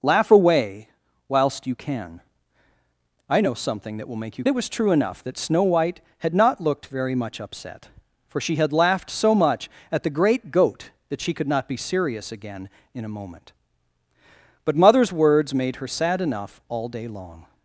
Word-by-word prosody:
Laugh 220 - +3
away 160 - +5 0.4
whilst 135 0 +1
you 130 - -3
can. 105 - -9 1.1
I - - +3
know - - +1
something 110 +1 -6
that 110 - -10
will 120 - -10
make 110 -1 -10
you - - -7
it 280 - +3
was 245 -3 -3
true 215 -4 0
enough 150 -4 0
that 130 - -10
Snow 170 +4 +1
White 170 -2 +1 0.2
had 165 +1 -3
not 220 0 +4
looked 150 -3 -2
very 130 -1 -4
much 120 -3 -5
upset, - - -14 0.4
for - - -4
she 165 - -2
had 155 -1 +1
laughed 175 +4 +2
so 220 0 +2
much 165 -8 +1 0.2
at 155 - -2
the 155 -2 -4
great 220 +8 +2
goat - - +1 0.2
that - - -7
she 170 - -3
could 155 -3 -5
not 140 -2 -1
be 135 - -5
serious 125 - -4
again 100 -3 -13 0.2
in 120 -3 -9
a 105 -1 -9
moment. 90 -5 -15 1.1
But 155 0 -1
Mother's 215 +3 +7
words 150 -3 +3
made 130 -1 -2
her 130 - -9
sad 170 +7 -1
enough 100 - -6
all 120 0 -5
day 120 -1 -10
long. 90 - -15
140 Hz, 185 wpm, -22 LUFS, 115-170 Hz, 1.1 s, Mother's